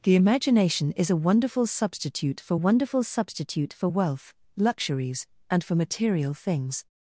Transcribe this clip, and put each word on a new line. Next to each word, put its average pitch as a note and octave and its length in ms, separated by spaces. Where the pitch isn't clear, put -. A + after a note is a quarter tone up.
The F#3 120
imagination F#3+ 760
is F3 180
a F3+ 40
wonderful A3+ 520
substitute - 720
for - 160
wonderful A#3+ 500
substitute - 680
for - 160
wealth, E3+ 480
luxuries, C3+ 720
and F3 160
for F3 120
material E3 580
things. C3+ 500